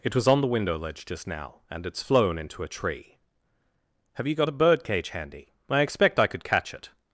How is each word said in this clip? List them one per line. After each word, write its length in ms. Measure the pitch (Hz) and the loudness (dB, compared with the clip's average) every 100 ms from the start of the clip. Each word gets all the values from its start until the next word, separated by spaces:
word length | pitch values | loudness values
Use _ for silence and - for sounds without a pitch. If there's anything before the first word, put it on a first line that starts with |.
It 120 | 123 | 0
was 120 | 127 120 | 2 4
on 140 | 139 | 4
the 60 | 135 | 4
window 300 | 120 95 80 | 0 0 -2
ledge 280 | 80 - | -4 -10
just 220 | - 90 - | -10 -10 -8
now, 340 | 78 65 - _ | -10 -10 -16 _
and 160 | 85 | -10
it's 160 | 85 - | -8 -10
flown 360 | - 131 98 82 | 2 4 4 0
into 260 | 76 - | -8 -10
a 40 | 82 | -10
tree. 500 | - 92 76 - _ _ _ _ _ _ _ _ _ _ | -6 -6 -6 -14 _ _ _ _ _ _ _ _ _ _
Have 140 | - 127 | -8 -4
you 80 | |
got 140 | 151 151 | 0 -2
a 40 | |
bird 320 | 139 160 165 | 4 4 4
cage 260 | - 95 - | 2 -4 -4
handy? 420 | 87 73 71 - _ _ | -10 -12 -14 -20 _ _
I 120 | 139 | 0
expect 360 | 147 - 196 - | 0 2 2 4
I 80 | 107 | 2
could 180 | 95 | 0
catch 300 | - 98 - | -2 -2 -2
it. 160 | - - _ _ | -16 -20 _ _